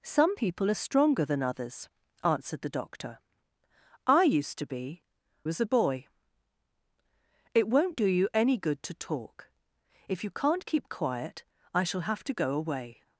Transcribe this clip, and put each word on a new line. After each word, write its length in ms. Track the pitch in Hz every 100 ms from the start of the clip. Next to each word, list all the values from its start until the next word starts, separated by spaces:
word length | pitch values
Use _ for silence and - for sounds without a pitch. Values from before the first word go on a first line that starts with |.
"Some 320 | - - 330
people 380 | 403 196 - 196
are 160 | 214 -
stronger 380 | 269 302 262
than 180 | 143 143
others," 460 | 131 127 120 - - _ _ _
answered 380 | 170 151 - 139
the 120 | 143
doctor. 460 | 135 - - 123 117 _ _ _ _ _ _ _ - -
"I 160 | 294
used 340 | 370 160 139 -
to 60 |
be, 380 | 156 127 127 170 _ _ _ _
was 180 | 156 165
a 60 | 226
boy." 400 | 254 170 131 - _ _ _ _ _ _ _ _ _ _ _ _ _ _
"It 160 | 226 220
won't 280 | 254 359 -
do 100 | 202
you 220 | 180 190
any 260 | 220 240 240
good 220 | 165 147
to 100 | -
talk. 560 | 165 - 143 113 - - _ _ _ _ _ -
If 140 | 190
you 80 | 202
can't 360 | - 285 359 -
keep 220 | 311 _
quiet, 540 | - 143 123 151 - _ _ _
I 80 | 180
shall 240 | 180 190 165
have 160 | 214
to 100 | -
go 200 | 233 135
away." 480 | 143 160 135 120 - _